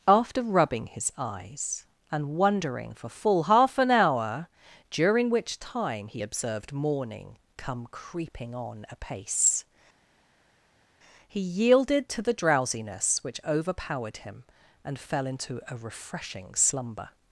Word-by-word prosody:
After 225 +6 +6
rubbing 165 - +2
his - - -2
eyes - - -6 0.3
and 150 -2 -3
wondering 175 - 0
for 115 - -13
full 185 - +1
half 240 - +6
an 260 -1 +4
hour, 140 - +3 0.4
during 215 +9 +3
which 235 -1 -1
time 190 - -5
he 105 - -8
observed 110 +2 -5
morning 140 -6 -5 0.2
come 120 -3 -9
creeping 135 -8 -10
on 120 -3 -10
apace, - - +2 1.6
he 205 - -6
yielded 255 +9 +4
to 230 - -4
the 240 +2 +1
drowsiness 125 - +1
which - - -8
overpowered 155 -7 -3
him 105 +5 -16 0.4
and 140 -2 -8
fell 135 +1 -4
into 130 -2 -7
a 125 - -9
refreshing 115 -2 -11
slumber. 120 -6 +2
150 Hz, 120 wpm, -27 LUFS, -, 1.6 s, After